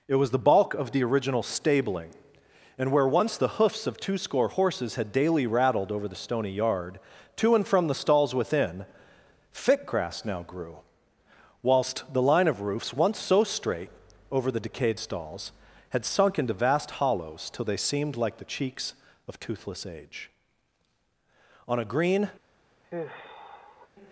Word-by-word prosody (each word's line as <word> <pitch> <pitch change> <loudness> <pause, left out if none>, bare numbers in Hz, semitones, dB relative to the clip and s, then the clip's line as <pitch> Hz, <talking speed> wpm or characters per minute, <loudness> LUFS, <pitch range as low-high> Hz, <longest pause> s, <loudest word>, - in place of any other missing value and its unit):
It 135 - +1
was 135 -2 +3
the 130 - +1
bulk 185 +7 +6
of 130 -5 -4
the 135 -2 +1
original 130 -1 +1
stabling, 100 - 0 0.7
and 130 +1 -1
where 140 -1 +5
once 180 +10 +2
the - - +1
hoofs 220 0 +1
of - - -4
two 195 0 -2
score 190 - 0
horses 180 - -1
had 110 -5 -4
daily 145 -1 +3
rattled 120 -3 +2
over 105 0 -3
the 95 - -10
stony 110 +1 -4
yard, 95 -3 -2 0.4
to 225 +1 +5
and 210 -3 +3
from 180 -4 +3
the 140 - 0
stalls 145 -3 +3
within, 115 - -1 0.7
thick 275 +2 +2
grass 95 -6 -3
now 95 -5 -5
grew, 85 -2 -12 0.9
whilst 130 +1 +1
the 130 -1 +2
line 160 +7 +5
of 130 -10 +1
roofs 100 +4 -4
once 165 - +2
so 195 +3 +4
straight 215 - -4 0.4
over 130 -1 0
the 115 -2 -3
decayed 110 -1 -2
stalls, 95 -8 -8 0.4
had - - -2
sunk 195 0 +2
into 120 -4 0
vast 130 +8 +1
hollows 80 - -2
till - - -7
they 105 -1 -2
seemed 145 +4 -1
like 115 -3 -2
the - - -14
cheeks 130 -2 -5 0.3
of - - -13
toothless - - -9
age. - - -13 1.4
On 120 0 0
a 120 - -1
green 175 - +1
130 Hz, 155 wpm, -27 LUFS, 110-150 Hz, 1.4 s, bulk